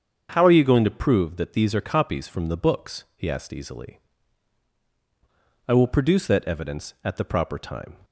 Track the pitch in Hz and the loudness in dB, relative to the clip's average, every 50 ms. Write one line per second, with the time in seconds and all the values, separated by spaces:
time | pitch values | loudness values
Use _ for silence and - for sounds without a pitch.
0 | _ _ _ _ _ - - 170 175 180 175 165 143 131 123 120 110 101 - - | _ _ _ _ _ -4 0 4 6 8 8 6 6 6 4 4 4 0 -2 -2
1 | - 151 127 98 87 78 87 90 82 - _ 110 110 104 107 104 - - - 156 | 0 2 2 2 2 -2 -4 -8 -8 -4 _ 0 0 0 0 -4 -4 -2 -2 -2
2 | 151 - 82 67 67 - - 95 85 82 82 82 - 160 - - - - - - | -2 -2 -4 -8 -8 -8 -8 -6 -4 -4 -4 -2 0 -2 -2 -2 -8 -16 -18 -18
3 | - _ _ _ - 82 69 67 - - - 73 69 - 65 58 62 - - _ | -18 _ _ _ -6 -6 -6 -6 -10 -12 -14 -14 -12 -14 -14 -14 -16 -16 -18 _
4 | _ _ _ _ _ _ _ _ _ _ _ _ _ _ _ _ _ _ _ _ | _ _ _ _ _ _ _ _ _ _ _ _ _ _ _ _ _ _ _ _
5 | _ _ _ _ _ _ _ _ _ _ _ _ _ - 120 123 123 123 - 151 | _ _ _ _ _ _ _ _ _ _ _ _ _ 2 4 4 4 4 2 0
6 | 131 151 185 196 - - 104 95 - - 82 76 78 71 73 76 - - _ _ | 2 2 0 0 2 0 0 0 0 -4 -6 -6 -6 -8 -8 -10 -10 -14 _ _
7 | _ 101 - - 101 _ - 87 80 - - 71 - - - 55 50 - 82 _ | _ -8 -6 -6 -6 _ -2 -2 -2 -2 -6 -12 -10 -12 -12 -12 -14 -16 -20 _
8 | _ _ | _ _